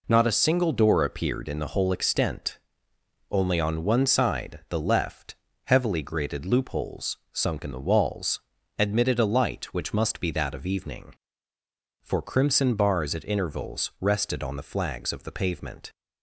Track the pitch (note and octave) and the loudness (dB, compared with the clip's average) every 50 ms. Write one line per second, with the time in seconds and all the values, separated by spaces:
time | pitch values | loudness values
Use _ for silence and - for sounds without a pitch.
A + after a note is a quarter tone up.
0 | _ - A#2 A#2 A2+ A#2 G#2+ - - D3+ E3+ F3 F3 E3 C3+ G2+ A2 G#2+ G2 E2 | _ 4 4 4 6 4 2 2 2 2 2 2 2 0 4 4 6 6 6 6
1 | D2 C#2 - - - D2 A#1 A1 A1+ - D2 D2+ D2+ D2 - G2+ F#2+ F#2 F#2 - | 4 0 -2 -2 -2 -2 -2 -2 -4 -4 -4 -4 -4 -2 0 0 2 2 0 0
2 | - - - - B2+ F#2+ B1 - _ - - _ _ _ _ _ _ _ _ _ | -2 -2 0 0 0 0 -2 -4 _ -10 -10 _ _ _ _ _ _ _ _ _
3 | _ _ _ _ _ _ G#2 G2 F#2+ F2+ F2+ E2+ D#2 D#2 D#2+ D#2+ D#2+ G2 A2+ B2+ | _ _ _ _ _ _ 0 2 2 2 2 2 2 0 0 0 0 2 2 2
4 | C3+ - - - C3 G#2+ D#2 B1 G1+ - - - _ _ - D#2+ D2+ F#2 A2+ F#2+ | 2 2 2 2 2 2 0 -2 -6 -8 -14 -16 _ _ -4 -2 0 2 2 2
5 | - E2+ - - _ - - _ _ _ _ _ _ - C3+ C3 B2+ A2+ F2+ E2 | 0 -4 -10 -16 _ -20 -20 _ _ _ _ _ _ 2 2 4 4 2 -2 -2
6 | C#2+ - D#2+ D#2+ D2 C#2+ D#2 C#2+ C#2+ F2+ A2+ C3+ C3 - - D2+ B1+ G1+ G1+ - | -2 -2 -2 -2 -2 -2 -4 -6 0 2 2 2 0 0 -4 -4 -4 -4 -8 -8
7 | - - - _ _ _ _ - - F#2 D#2+ C#2+ - D2 C2+ C2 C#2 E2+ G#2 G#2+ | -8 -10 -10 _ _ _ _ -2 -2 -2 -2 -2 -6 -8 -8 -4 0 4 4 4
8 | F2 A#1+ - - - - - - _ _ _ _ _ _ _ - G#2+ G#2 G2+ A2+ | 4 2 -2 -6 -6 -6 -6 -6 _ _ _ _ _ _ _ -2 -2 0 2 2
9 | A#2+ C3 B2 A2+ A2+ G2+ G#2+ B2+ B2 D#2+ B1 - - - - F2+ E2+ - - G#2 | 2 2 2 2 2 2 4 2 2 0 -2 -6 -12 -4 -4 -4 -4 0 0 0
10 | A2+ - - - - E2 D2+ D#2+ D2+ C#2 - C2+ D2 F2+ G2 F#2+ - D2+ B1 G#1 | 0 0 -2 -4 -4 -2 0 0 -2 -2 -4 -6 -4 -2 -2 -2 -4 -6 -10 -10
11 | G1+ - - _ _ _ _ _ _ _ _ _ _ _ _ _ _ _ _ _ | -12 -18 -20 _ _ _ _ _ _ _ _ _ _ _ _ _ _ _ _ _
12 | _ - - E2+ - - - C3 C#3 D3 - - C#3 B2+ A#2 G#2 G#2 G2+ F#2+ F2 | _ -2 -2 -2 -2 0 0 2 2 2 2 2 2 2 2 4 2 2 4 2
13 | D#2 D2+ D#2+ D#2+ - - G#2 G2+ F#2 D#2+ D2+ D#2 A1 A1 - - - - _ _ | 0 -2 -4 -6 -4 -2 0 0 0 -2 -2 -4 -6 -6 -6 -6 -8 -8 _ _
14 | F#2 G2 G#2 G#2 - - D2+ C#2 C#2 C2+ C#2 C#2 - - - G2 F#2 D#2 C2 A#1+ | 2 2 2 2 0 -4 -4 -4 -4 -4 -4 -6 -8 -4 -4 -2 -2 -2 -4 -6
15 | A#1 - - C#2 - D#2 - - F#2+ F#2 F2 - - C2 G1+ - - - _ _ | -6 -8 -8 -6 -10 -10 -4 -2 -2 -2 -2 -4 -8 -10 -10 -12 -16 -20 _ _
16 | _ _ _ _ | _ _ _ _